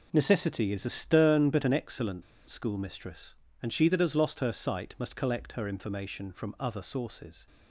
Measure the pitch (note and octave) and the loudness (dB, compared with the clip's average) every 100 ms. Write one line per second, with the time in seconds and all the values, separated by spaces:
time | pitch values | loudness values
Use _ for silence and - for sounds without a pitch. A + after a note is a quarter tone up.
0 | _ D#3 C#3 F#3+ E3 - G2+ G2+ A#2+ - | _ 2 6 4 4 0 0 0 -2 -4
1 | - D#3+ D#3 D3+ D3 C#3+ C3 C3+ - - | 4 6 8 6 4 4 2 0 -2 -6
2 | A2 F2+ - - - - A#2 G2+ G2 - | -4 -4 -12 -20 -16 -6 -4 -4 -6 -8
3 | F#2+ D#2+ - - - _ A#2+ - D#3+ E3+ | -12 -14 -20 -20 -20 _ -6 2 2 4
4 | E3+ D3+ D3+ - B2 - - F#2 - - | 2 2 0 0 -4 -2 -4 -4 -6 -8
5 | A#2+ - C3 A#2+ - - G#2 G2 G#2+ G2 | -10 -4 -2 -2 -6 -6 -6 -6 -6 -6
6 | G2 - G2 - G#2 - C3 G#2 - C3 | -6 -8 -10 -8 -10 -6 -6 -6 -8 -6
7 | A#2 - E2 - - - _ | -6 -10 -14 -18 -20 -20 _